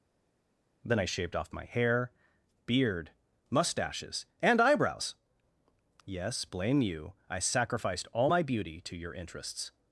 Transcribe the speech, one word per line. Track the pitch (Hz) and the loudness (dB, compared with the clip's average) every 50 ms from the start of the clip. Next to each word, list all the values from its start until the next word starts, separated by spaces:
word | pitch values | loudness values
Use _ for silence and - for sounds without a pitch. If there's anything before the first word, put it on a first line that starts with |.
| _ _ _ _ _ _ _ _ _ _ _ _ _ _ _ _ _ | _ _ _ _ _ _ _ _ _ _ _ _ _ _ _ _ _
Then | 110 117 107 | 2 2 2
I | 92 | 2
shaved | - - - 90 82 - | 0 -2 -2 -4 -2 -2
off | 85 78 - - | -4 -4 -4 -10
my | 82 | -12
hair, | 80 - - 123 120 120 117 123 123 123 _ _ _ _ _ _ _ _ _ _ _ | -12 -4 0 2 2 4 4 2 0 -4 _ _ _ _ _ _ _ _ _ _ _
beard, | - 120 131 131 113 95 85 82 - _ _ _ _ _ _ _ _ | 2 4 4 4 2 0 -2 -6 -10 _ _ _ _ _ _ _ _
mustaches | 123 147 170 - - - 87 78 - - - - - - - _ _ _ | 2 2 2 2 0 -2 -4 -4 -4 -8 -10 -8 -10 -10 -12 _ _ _
and | - 202 240 226 | 4 4 6 6
eyebrows! | 233 262 294 220 135 - - - - - - _ _ _ _ _ _ _ _ _ _ _ _ _ _ _ _ - _ | 6 6 6 4 2 0 0 -4 -8 -10 -10 _ _ _ _ _ _ _ _ _ _ _ _ _ _ _ _ -20 _
Yes, | - 95 87 87 110 131 - - | -8 -6 -4 -4 -4 -4 -6 -8
blame | - - 90 90 113 139 147 | -6 -4 -2 0 2 4 4
you, | 123 98 85 78 78 90 - _ _ _ | 2 2 -2 -4 -8 -12 -14 _ _ _
I | 90 92 | -6 -2
sacrificed | - - - 127 120 - 123 117 - 104 90 - - - | -2 0 2 2 2 2 -2 -2 -2 -2 -4 -4 -8 -4
all | - 113 123 | 0 2 2
my | 151 175 175 170 | 4 4 2 2
beauty | 131 127 107 92 82 78 85 | 0 0 -2 -2 -4 -8 -12
to | - - 95 | -12 -12 -10
your | 85 85 87 64 | -8 -8 -8 -8
interests! | 87 87 78 - 76 - - - - - - _ _ _ _ | -10 -10 -10 -12 -12 -12 -10 -10 -10 -12 -12 _ _ _ _